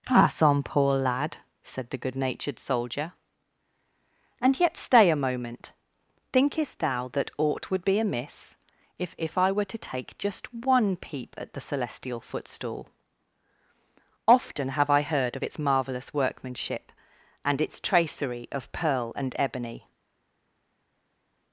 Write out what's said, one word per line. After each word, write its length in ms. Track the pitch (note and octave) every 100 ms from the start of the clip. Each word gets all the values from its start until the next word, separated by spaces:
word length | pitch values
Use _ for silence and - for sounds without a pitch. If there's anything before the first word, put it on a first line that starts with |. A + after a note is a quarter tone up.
"Pass 360 | - B3+ E3 -
on, 220 | D#3 C#3+
poor 300 | - D3 C#3
lad!" 440 | C3+ C3+ B2 D#3 - _ _
said 300 | - - A#2+
the 60 | A#2+
good 180 | C3
natured 420 | C3 C3 - - B2
soldier. 560 | - B2 A#2+ C#3+ E3 _ _ _ _ _ _ _ _ _ _ _ _ _
"And 180 | B3+ C4+
yet 160 | F4
stay 360 | - - A#3+ F#3+
a 100 | D3+
moment! 520 | C3+ B2+ A#2+ A#2 - _ _ _ _ _ _
thinkest 460 | B3+ C#4 - D4+ -
thou 300 | D3+ B2 B2+
that 220 | C#3 - -
aught 340 | D3+ - -
would 140 | F#3
be 140 | F#3+ G3+
amiss 580 | A3 B2 C#3 - - - _ _ _ -
if 160 | F3+ -
if 180 | D#3+ -
I 160 | F#3+
were 140 | G3 G3+
to 100 | A3+
take 400 | - B2+ - -
just 380 | G#3 - -
one 420 | A#3 C4 B3+ G#3 F3+
peep 380 | - C3+ - -
at 160 | -
the 80 | -
Celestial 600 | - C#3 B2 - B2 A#2+
Footstool? 680 | - - - - A#2+ A2+ - _ _ _ _ _ _ _ _ _ _ _ _ _ -
Often 440 | B3 - - C3+
have 180 | C3+ C#3+
I 140 | C#3+
heard 340 | D3 D3+ B2 C3
of 80 |
its 180 | C3+ -
marvellous 540 | D3 C3+ C3 B2+ -
workmanship, 800 | D3 C3 - C3 B2+ - B2 - _ _ _ _ _
and 200 | C#3+ C#3
its 180 | - -
tracery 680 | - F3+ E3 - C3+ A#2+ A#2+
of 180 | C3 -
pearl 420 | - D#3+ C3 A#2 -
and 180 | C3 -
ebony. 500 | C3+ B2+ A#2+ A#2+ _ _ _ _ _ _ _ _ _ _ _ _ _ _ _ _ _